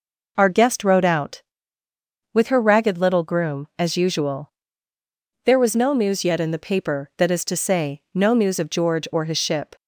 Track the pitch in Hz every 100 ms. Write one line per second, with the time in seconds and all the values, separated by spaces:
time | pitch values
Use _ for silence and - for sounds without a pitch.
0 | _ _ _ - 196 180 240 - 196 190
1 | 180 160 143 - _ _ _ _ _ _
2 | _ _ _ 220 226 262 220 208 220 170
3 | 185 180 160 170 165 139 147 - 175 180
4 | 180 170 143 135 147 _ _ _ _ _
5 | _ _ _ _ - 262 240 226 262 277
6 | 202 196 175 165 160 160 - 190 - 143
7 | 143 - 175 175 - 180 - 180 147 143
8 | _ 185 202 247 196 185 156 - 170 160
9 | 151 165 160 160 - 156 - -